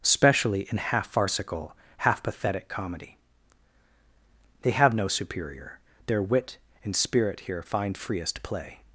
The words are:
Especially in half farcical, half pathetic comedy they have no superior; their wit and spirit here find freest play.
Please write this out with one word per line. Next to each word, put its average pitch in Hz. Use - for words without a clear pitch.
Especially 107
in 110
half -
farcical, -
half -
pathetic -
comedy 87
they 127
have 120
no 107
superior; -
their 107
wit 117
and 101
spirit -
here 87
find 101
freest -
play. -